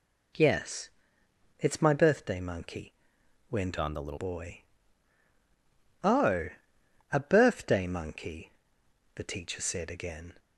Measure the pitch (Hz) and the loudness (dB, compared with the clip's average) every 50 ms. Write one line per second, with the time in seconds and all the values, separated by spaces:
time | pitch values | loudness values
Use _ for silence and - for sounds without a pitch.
0 | _ _ _ _ _ _ _ - 156 143 104 - - - - - - - _ _ | _ _ _ _ _ _ _ 6 6 6 6 2 -2 -8 -12 -12 -14 -16 _ _
1 | _ _ _ _ _ _ _ _ _ _ _ _ - 147 - - 160 156 147 143 | _ _ _ _ _ _ _ _ _ _ _ _ 0 0 2 4 2 2 4 6
2 | 170 156 139 - - - 98 90 92 90 87 82 - - - - 90 - _ _ | 4 4 4 2 -4 -6 -6 -4 -4 -6 -8 -8 -10 -10 -12 -12 -14 -14 _ _
3 | _ _ _ _ _ _ _ _ _ _ - 104 92 92 90 87 78 76 76 76 | _ _ _ _ _ _ _ _ _ _ -4 -2 -2 -2 -2 -2 -4 -2 -4 -6
4 | 71 73 71 73 95 92 90 82 85 87 - - _ _ _ _ _ _ _ _ | -8 -8 -8 -6 -6 -6 -6 -6 -10 -12 -14 -18 _ _ _ _ _ _ _ _
5 | _ _ _ _ _ _ _ _ _ _ _ _ _ _ _ _ _ _ _ _ | _ _ _ _ _ _ _ _ _ _ _ _ _ _ _ _ _ _ _ _
6 | - 190 233 285 262 135 92 87 78 - - - _ _ _ _ _ _ _ _ | 2 2 4 4 4 2 2 0 -2 -6 -10 -16 _ _ _ _ _ _ _ _
7 | _ _ - 143 - _ 190 208 247 254 - - - - 120 98 92 90 90 87 | _ _ -4 -4 2 _ 6 8 8 6 4 0 0 2 2 2 2 -2 -4 -4
8 | 80 78 71 - - 90 78 80 - - _ _ _ _ _ _ _ _ _ _ | -6 -6 -10 -10 -12 -10 -12 -12 -16 -18 _ _ _ _ _ _ _ _ _ _
9 | _ _ _ - - - - 101 85 - - - - - - 92 82 - 87 87 | _ _ _ -12 -10 -8 -8 -10 -8 -10 -10 -6 -6 -6 -4 -6 -6 -8 -10 -10
10 | - 87 80 78 82 90 - - _ _ _ | -8 -10 -10 -10 -14 -16 -18 -20 _ _ _